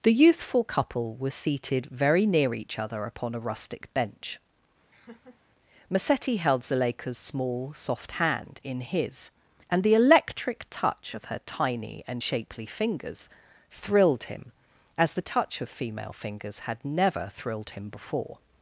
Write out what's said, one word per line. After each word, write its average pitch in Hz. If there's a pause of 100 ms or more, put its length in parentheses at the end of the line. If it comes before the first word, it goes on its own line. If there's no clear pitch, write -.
The 226
youthful 254
couple 117
were 131
seated 135
very 147
near 147
each -
other 110
upon 117
a 117
rustic -
bench. - (1500)
Massetti 240
held 143
Zuleika's 123
small, 131
soft -
hand -
in 127
his 127 (400)
and 180
the 214
electric 254
touch -
of 110
her 95
tiny 110
and 123
shapely 117
fingers - (420)
thrilled 190
him - (460)
as 165
the 185
touch -
of -
female 107
fingers 104
had 113
never 147
thrilled 110
him 101
before. - (220)